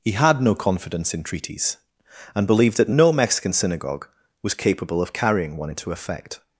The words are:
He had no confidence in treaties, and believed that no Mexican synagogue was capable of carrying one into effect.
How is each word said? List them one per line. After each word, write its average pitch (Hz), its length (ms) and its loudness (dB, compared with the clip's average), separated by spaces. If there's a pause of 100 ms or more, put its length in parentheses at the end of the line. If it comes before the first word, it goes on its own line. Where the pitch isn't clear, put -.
He 113 80 0
had 139 300 4
no 113 140 4
confidence 87 580 -4
in 82 80 -6
treaties, - 560 -8 (560)
and 101 140 0
believed 110 300 4
that 110 120 4
no 156 220 6
Mexican 120 420 0
synagogue 78 540 -4 (360)
was 104 120 -4
capable 90 480 0
of - 100 -6
carrying 90 440 0
one 76 140 -6
into 76 220 -8
effect. - 500 -10 (200)